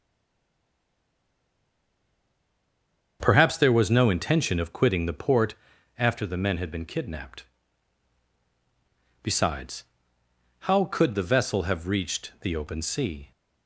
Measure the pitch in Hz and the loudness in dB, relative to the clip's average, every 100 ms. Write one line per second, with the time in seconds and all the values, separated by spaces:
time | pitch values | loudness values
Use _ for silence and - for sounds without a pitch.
0 | _ _ _ _ _ _ _ _ _ _ | _ _ _ _ _ _ _ _ _ _
1 | _ _ _ _ _ _ _ _ _ _ | _ _ _ _ _ _ _ _ _ _
2 | _ _ _ _ _ _ _ _ _ _ | _ _ _ _ _ _ _ _ _ _
3 | _ _ - 113 160 - 139 117 98 120 | _ _ 4 6 4 4 2 4 4 4
4 | 123 90 - 160 - 85 82 - 131 90 | 4 2 0 0 0 -2 -4 0 2 2
5 | 82 78 - 127 107 - _ _ _ - | -2 -4 0 2 0 -4 _ _ _ -2
6 | 120 - 101 90 98 85 87 82 82 165 | -2 0 -6 -2 -2 -2 -4 -6 -6 -8
7 | 120 76 67 - - _ _ _ _ _ | -6 -10 -12 -18 -20 _ _ _ _ _
8 | _ _ _ _ _ _ _ _ _ _ | _ _ _ _ _ _ _ _ _ _
9 | _ _ 110 - 87 71 65 - - _ | _ _ -4 0 0 -2 -10 -14 -18 _
10 | _ _ _ _ _ _ - 240 285 - | _ _ _ _ _ _ 0 2 2 0
11 | 160 101 90 127 - 101 87 85 85 101 | 0 0 2 0 2 -2 0 -2 -2 -2
12 | 92 - - _ 98 80 76 80 - - | -2 -8 -10 _ -4 -4 -4 -6 -6 -4
13 | 117 76 71 _ _ _ | -4 -6 -14 _ _ _